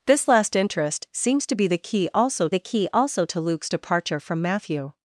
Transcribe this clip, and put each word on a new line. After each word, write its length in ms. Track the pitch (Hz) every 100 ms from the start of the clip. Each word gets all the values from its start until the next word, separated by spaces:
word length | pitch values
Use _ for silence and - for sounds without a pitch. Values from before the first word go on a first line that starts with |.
| -
This 200 | 285 -
last 280 | 233 208
interest 520 | 190 196 - 151 - -
seems 340 | - 240 277
to 100 | -
be 120 | 214 196
the 100 | 175
key 320 | - 208 180
also 360 | 202 254 - 160
the 100 | 185
key 300 | - 226 185
also 340 | 226 277 -
to 160 | 170 175
Luke's 300 | 165 165 -
departure 500 | 165 - 175 - 151
from 220 | - 165
Matthew. 540 | 175 202 - 147 139 _ _